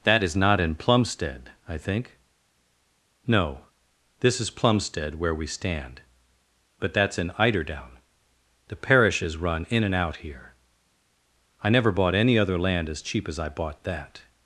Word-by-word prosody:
"That 105 -1 +6
is 90 -4 -1
not 100 +1 +4
in 80 -3 0
Plumstead, 95 - 0 0.2
I 80 - -8
think?" 100 +9 -5 1.1
"No: 85 - +1 0.6
this 125 -1 +3
is 110 - -2
Plumstead, 95 -9 0
where 80 0 -2
we 80 0 -6
stand, 75 -5 -6 0.8
but - - -4
that's 100 -1 +2
in 85 0 -3
Eiderdown. 80 - -1 0.7
The - - -10
parishes 80 -2 +4
run 85 0 -3
in 115 -2 +2
and 100 -2 0
out 90 -4 -1
here. 65 -5 -16 1.1
I 105 - 0
never 120 -1 +5
bought 95 -1 +1
any 115 +3 +5
other 95 -3 +1
land 85 -2 -1
as 80 0 -8
cheap - - -4
as - - -8
I 80 -2 -5
bought 75 -1 -8
that." - - -9
90 Hz, 155 wpm, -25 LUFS, 80-105 Hz, 1.1 s, That